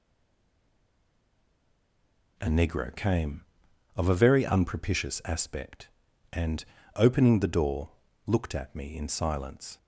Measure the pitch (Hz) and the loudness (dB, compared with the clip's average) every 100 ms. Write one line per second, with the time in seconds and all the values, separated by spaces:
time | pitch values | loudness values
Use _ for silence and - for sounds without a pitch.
0 | _ _ _ _ _ _ _ _ _ _ | _ _ _ _ _ _ _ _ _ _
1 | _ _ _ _ _ _ _ _ _ _ | _ _ _ _ _ _ _ _ _ _
2 | _ _ _ _ 82 80 82 69 60 - | _ _ _ _ 0 2 2 0 -8 -4
3 | 104 90 76 73 _ _ _ _ _ - | 0 0 -2 -8 _ _ _ _ _ -2
4 | 87 90 120 135 - 98 85 82 - 90 | 0 4 6 6 4 2 2 -4 -4 -4
5 | 69 - - 80 - 71 - - - _ | -4 -8 -6 -6 -6 -8 -10 -16 -20 _
6 | _ _ _ 87 82 78 - - - - | _ _ _ -4 -2 -4 -8 -20 -14 4
7 | 120 127 123 110 92 87 71 69 69 _ | 4 6 4 4 2 0 -2 -4 -10 _
8 | _ _ - 113 - 76 67 76 71 76 | _ _ -2 -2 -2 -8 -8 -12 -12 -10
9 | 73 - 82 73 67 - - - | -8 -4 -4 -4 -8 -14 -18 -18